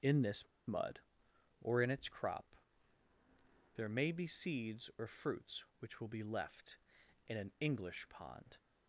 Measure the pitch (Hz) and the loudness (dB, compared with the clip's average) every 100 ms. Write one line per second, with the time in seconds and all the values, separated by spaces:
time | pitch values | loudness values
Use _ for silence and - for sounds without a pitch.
0 | 135 147 110 101 - _ - 104 - - | 8 8 6 2 -4 _ -2 0 0 -4
1 | _ _ _ _ _ _ - 120 120 135 | _ _ _ _ _ _ 2 4 4 2
2 | - - 101 87 - - _ _ _ _ | -4 -2 -2 -2 -8 -20 _ _ _ _
3 | _ _ _ - - - _ - 110 113 | _ _ _ -20 -20 -20 _ -6 0 2
4 | 156 170 170 - 185 139 110 110 - - | 2 2 -2 0 0 0 -2 -4 -8 -6
5 | 113 - 151 - - - - _ 120 - | -8 -2 -2 -2 -4 -10 -10 _ -12 -8
6 | 113 110 107 110 78 - - - _ - | -6 -4 -2 -2 -2 -8 -16 -16 _ -20
7 | - _ - 110 98 _ 151 120 90 - | -20 _ -4 -4 -4 _ 0 2 -2 -6
8 | - - 73 - - - _ _ | -12 -12 -12 -12 -16 -20 _ _